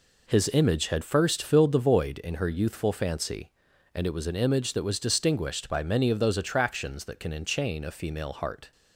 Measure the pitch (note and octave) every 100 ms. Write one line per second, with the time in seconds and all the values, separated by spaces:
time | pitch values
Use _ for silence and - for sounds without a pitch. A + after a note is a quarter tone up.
0 | _ _ _ G#2+ - D3 C#3+ D#2+ - E2
1 | - C#3+ E3 - - D3+ D#3 C#3+ B2+ A2
2 | C#2+ - D#2+ E2+ F2+ E2 G#2+ - G#2+ -
3 | F2+ D#2+ - G#1 - _ _ _ _ -
4 | F2+ D#2+ D#2 F2+ B2+ C3+ B2 - F2+ G2
5 | A#2+ - E3 D3 D2 - - D2 D#2+ A#2
6 | B2+ G#2+ A2+ G2 F#2 C3+ B2 - C#2+ C#2
7 | - - F2 D#2 D#2+ - C3+ D#2 D2 -
8 | E2 D#2 D2 C2+ C2+ - - _ _